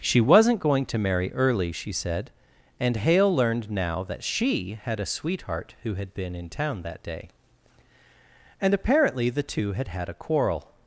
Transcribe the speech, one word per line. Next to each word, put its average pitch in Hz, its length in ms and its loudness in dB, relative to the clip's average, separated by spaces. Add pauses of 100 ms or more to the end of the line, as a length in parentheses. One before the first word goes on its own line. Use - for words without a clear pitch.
She - 180 2
wasn't 202 400 6
going 139 280 2
to - 100 -2
marry 95 360 2
early, 120 380 0
she 98 220 -8
said, 87 380 -4 (480)
and 123 180 0
Hale 180 360 4
learned 117 360 0
now 90 340 -2
that 98 200 -8
she 110 600 -2
had 113 160 -4
a 101 60 -2
sweetheart 95 800 -6
who 110 100 -2
had 95 200 -6
been 90 220 -4
in 87 140 -8
town 139 320 -6
that 82 220 -10
day 82 260 -10 (1300)
and 196 140 4
apparently 190 560 2
the 135 120 -2
two 104 300 -2
had 107 160 -4
had 87 200 -4
a - 60 -10
quarrel. 110 540 0 (180)